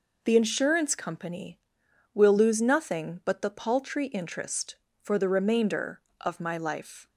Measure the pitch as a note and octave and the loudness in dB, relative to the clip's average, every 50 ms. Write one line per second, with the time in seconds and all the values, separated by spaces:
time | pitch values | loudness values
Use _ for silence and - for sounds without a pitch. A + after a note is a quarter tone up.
0 | _ _ _ _ _ - A3+ A3+ A3+ A3 - - C4+ C#4+ D#4+ E4+ D#4 C#4+ - - | _ _ _ _ _ 4 4 4 4 4 0 0 2 2 2 2 0 -2 -4 -6
1 | - F3+ D#3+ - - E3+ E3+ - - F3 F3 _ _ _ _ _ _ _ _ _ | -6 -10 -10 -8 -10 -10 -10 -10 -12 -14 -16 _ _ _ _ _ _ _ _ _
2 | _ _ _ G3+ G#3 G#3 G3+ G3+ A3 A3+ A3 G#3+ A3+ A#3+ C#4 D#4+ - - F3+ E3 | _ _ _ 6 6 8 8 6 6 4 4 2 2 2 2 2 0 -4 -6 -6
3 | D#3 D#3 E3+ F3+ _ - F#3+ - - G3+ G#3 - - A3+ A#3 C4+ C4+ - - D4 | -4 -8 -10 -6 _ -4 -2 -2 -4 -6 -6 -6 -2 0 0 0 -2 -4 -6 -4
4 | C#4+ - - G3+ E3+ D#3+ - - - - - - - - - _ _ _ _ _ | -4 -4 -4 -6 -6 -6 -8 -10 -8 -6 -6 -8 -8 -8 -14 _ _ _ _ _
5 | _ - G#3 G3+ G3 F#3 F#3+ F#3+ F#3+ G#3 A3+ A#3 A3+ G3 E3+ D3 - - F#3 _ | _ -2 0 0 2 2 2 2 2 2 2 2 2 0 0 -2 -4 -6 -10 _
6 | _ _ _ _ - F3 E3+ - F3 E3 E3+ E3 D#3+ D#3 D3+ C#3+ - - - - | _ _ _ _ -6 -6 -6 -4 -6 -6 -6 -4 -4 -4 -6 -6 -10 -14 -20 -20
7 | - _ _ | -20 _ _